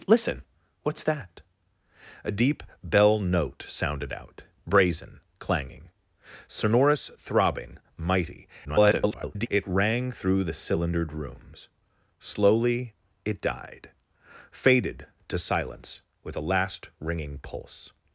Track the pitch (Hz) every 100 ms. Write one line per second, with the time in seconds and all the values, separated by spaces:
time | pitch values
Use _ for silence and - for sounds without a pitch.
0 | - 240 - 65 - _ _ _ 147 -
1 | - 151 101 - _ _ _ _ _ _
2 | - - - 104 127 - - - 87 104
3 | 104 107 92 90 71 - - - 71 73
4 | 69 55 - - - _ - 101 92 85
5 | - - _ _ - 85 65 - - _
6 | _ _ - - - - 107 117 143 147
7 | - - - 110 92 69 60 69 _ -
8 | 82 95 85 - - - - - 104 87
9 | 104 - 80 98 117 98 98 95 104 120
10 | 127 120 95 95 87 80 - 92 85 82
11 | 82 78 69 60 60 71 - _ _ _
12 | _ _ - - 101 110 120 120 123 _
13 | _ _ - 98 76 64 50 - - _
14 | _ _ _ - - - 131 131 85 60
15 | - _ - 87 - 90 67 58 - -
16 | _ _ 80 76 78 95 95 - - _
17 | 80 82 73 69 - 58 - - - _
18 | _